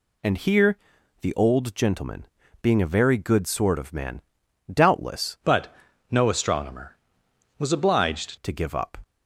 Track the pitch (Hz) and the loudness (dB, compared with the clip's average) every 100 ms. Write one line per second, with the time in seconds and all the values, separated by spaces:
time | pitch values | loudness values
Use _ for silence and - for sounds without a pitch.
0 | _ _ 104 98 - 202 202 208 _ _ | _ _ -4 -2 2 4 4 2 _ _
1 | _ _ 92 - 110 127 123 - 110 95 | _ _ -6 2 2 2 -2 -2 -2 -2
2 | 67 50 - _ _ _ 117 113 85 92 | -6 -12 -18 _ _ _ 2 2 4 2
3 | 127 123 90 110 90 - 104 78 67 73 | 4 2 2 2 2 -2 0 0 -4 -8
4 | 67 62 _ _ _ _ - 95 170 - | -8 -10 _ _ _ _ -6 2 2 2
5 | - - - - - 120 - - _ _ | -6 -8 -10 -6 0 0 -2 -20 _ _
6 | _ 123 123 95 - 78 69 64 71 _ | _ 2 2 0 -2 -2 -4 -14 -18 _
7 | _ _ _ _ _ _ 143 156 190 156 | _ _ _ _ _ _ -4 0 2 2
8 | 85 80 - - - 76 78 65 - - | 0 -2 -10 -10 -10 -6 -4 -4 -8 -12
9 | - _ | -20 _